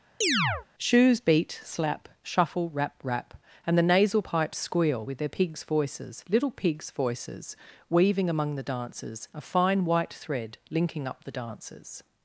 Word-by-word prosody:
Shoes 245 -1 +6
beat, 160 -6 +2
slap, 155 -3 -3
Shuffle, 175 -1 0
rap 145 -2 -4
rap, 120 -2 -4 0.3
And 170 0 +4
the 170 +1 +4
nasal 205 +3 +5
pipes 165 -5 -2
squeal 150 -10 0
with 135 +2 -8
their 150 -1 -2
pigs' 165 0 -2
voices, 140 -5 -3
Little 240 +7 +2
pigs' 165 -8 -3
voices 125 -3 -5 0.3
Weaving 185 +2 +4
among 150 -2 -1
the 135 - -6
dancers, 120 -4 -7
A 150 - -10
fine 185 +3 +2
white 170 0 +1
thread 115 -7 -6
Linking 160 -4 -2
up - - -13
the - - -9
dancers. 115 -4 -10
160 Hz, 145 wpm, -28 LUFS, 135-180 Hz, 0.3 s, Shoes